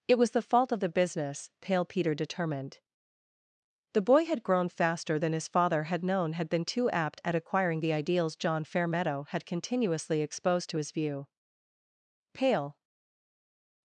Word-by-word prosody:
It 250 Hz, -, +7 dB
was 240 Hz, -2 st, +4 dB
the 240 Hz, -1 st, +2 dB
fault 240 Hz, +4 st, +3 dB
of 240 Hz, -, 0 dB
the 190 Hz, -2 st, 0 dB
business, 165 Hz, -4 st, -1 dB
Pale 185 Hz, -2 st, +1 dB
Peter 170 Hz, -3 st, 0 dB
determined. 150 Hz, -3 st, -5 dB, 1.1 s
The 215 Hz, -, +4 dB
boy 275 Hz, -, +6 dB
had 315 Hz, -8 st, -2 dB
grown 180 Hz, -1 st, +2 dB
faster 165 Hz, -2 st, 0 dB
than 160 Hz, -1 st, 0 dB
his 160 Hz, +1 st, -3 dB
father 175 Hz, -4 st, +3 dB
had 175 Hz, +2 st, -3 dB
known 185 Hz, -4 st, 0 dB
had 165 Hz, -1 st, -4 dB
been 170 Hz, 0 st, 0 dB
too 245 Hz, +6 st, +1 dB
apt 155 Hz, -3 st, -1 dB
at 170 Hz, -, 0 dB
acquiring 170 Hz, -1 st, 0 dB
the 160 Hz, -1 st, +1 dB
ideals 160 Hz, +1 st, 0 dB
John 160 Hz, -1 st, -1 dB
Fairmeadow 170 Hz, -4 st, -1 dB
had 170 Hz, -3 st, -5 dB
continuously 170 Hz, -5 st, -1 dB
exposed 180 Hz, +4 st, -1 dB
to 160 Hz, -, -2 dB
his 150 Hz, -1 st, -3 dB
view. 145 Hz, -3 st, -4 dB, 1.1 s
Pale 145 Hz, -, 0 dB
170 Hz, 160 wpm, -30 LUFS, 155-185 Hz, 1.1 s, It